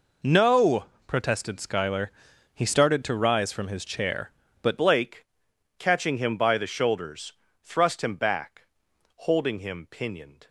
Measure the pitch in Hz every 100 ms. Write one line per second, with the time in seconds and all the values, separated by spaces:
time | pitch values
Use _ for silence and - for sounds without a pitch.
0 | _ _ 131 175 233 254 202 113 - _
1 | - 131 127 113 - 95 - 101 98 98
2 | 101 _ - _ _ - 120 - 147 151
3 | 127 113 117 117 101 - 95 95 - -
4 | 95 - - _ _ _ 117 - 180 139
5 | 127 - _ _ _ _ _ _ 180 175
6 | 165 127 120 107 113 110 101 - 123 104
7 | 82 78 - _ _ _ - - 170 -
8 | 120 95 110 90 73 _ _ _ _ _
9 | _ _ - 160 139 104 98 90 80 -
10 | 120 90 71 69 _